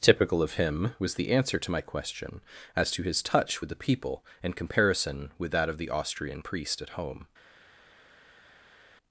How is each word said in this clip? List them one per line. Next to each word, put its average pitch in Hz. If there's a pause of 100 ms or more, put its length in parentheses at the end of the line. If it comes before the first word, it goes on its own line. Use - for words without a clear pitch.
Typical 90
of 78
him 87
was 92
the -
answer 131
to -
my 82
question - (360)
as 85
to 87
his 87
touch -
with 78
the 80
people - (180)
in 90
comparison 82
with 85
that 80
of 78
the 80
Austrian 73
priest -
at -
home. - (1800)